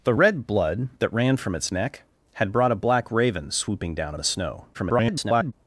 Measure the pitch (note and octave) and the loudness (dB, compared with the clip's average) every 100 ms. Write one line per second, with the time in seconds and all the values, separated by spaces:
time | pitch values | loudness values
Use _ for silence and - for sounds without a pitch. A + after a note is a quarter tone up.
0 | - A#2+ G3 F3+ - G#2 D#2+ F#2 B2+ - | 2 4 4 2 -2 0 2 -2 -6 -2
1 | A2 A2+ B2+ C3 - E2 - F2+ A2+ - | -2 2 2 2 0 -4 -4 -4 -4 -8
2 | _ _ _ - G2+ A#2 B2 G#2+ A#2 B2 | _ _ _ -4 0 2 2 2 2 2
3 | - A2+ B2 F2 C#2+ - - G2+ F2 D#2+ | 2 2 2 0 -6 -6 -4 -4 -4 -4
4 | D#2 D2+ - - E2+ - - - F#2 A#2+ | -6 -4 -4 -4 -4 -6 -16 -6 0 2
5 | A2+ G2+ - A#2 C#3 - | 2 -2 0 0 0 -8